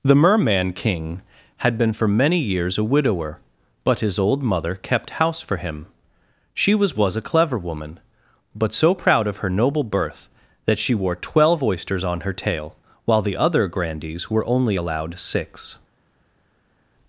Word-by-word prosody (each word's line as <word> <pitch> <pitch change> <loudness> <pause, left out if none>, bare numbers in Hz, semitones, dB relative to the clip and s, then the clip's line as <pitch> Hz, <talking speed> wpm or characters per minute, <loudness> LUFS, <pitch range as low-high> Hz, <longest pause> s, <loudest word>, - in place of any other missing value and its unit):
The 140 0 +7
Merman 140 - +4
King 90 -3 -3 0.4
had 120 -2 +1
been 115 -1 +2
for 110 0 0
many 135 - +3
years 95 - -1
a - - +2
widower, 110 - 0 0.4
but - - +2
his 105 -4 -1
old 105 +8 +2
mother 90 - -1
kept 115 +10 -3
house 165 0 +1
for 100 - -3
him; 80 -3 -8 0.7
she 205 - +4
was 205 - +1
was 105 -2 +2
a 110 - -2
clever 160 -1 +2
woman, 80 -3 -8 0.6
but 110 -1 -1
so 160 +10 +4
proud 115 - +3
of 100 -2 -4
her 100 - -3
noble 130 +11 +1
birth 110 - -4 0.4
that 110 -1 +2
she 120 +3 +1
wore 95 -4 -1
twelve 155 - +3
oysters 95 -4 -1
on 90 -2 -2
her 95 0 -4
tail, 80 -4 -4 0.3
while 110 -2 +4
the 100 -2 -3
other 155 - +3
grandees 80 -2 -5
were 110 0 0
only 120 -3 +2
allowed 85 -1 -4
six. - - -2
105 Hz, 165 wpm, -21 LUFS, 90-130 Hz, 0.7 s, The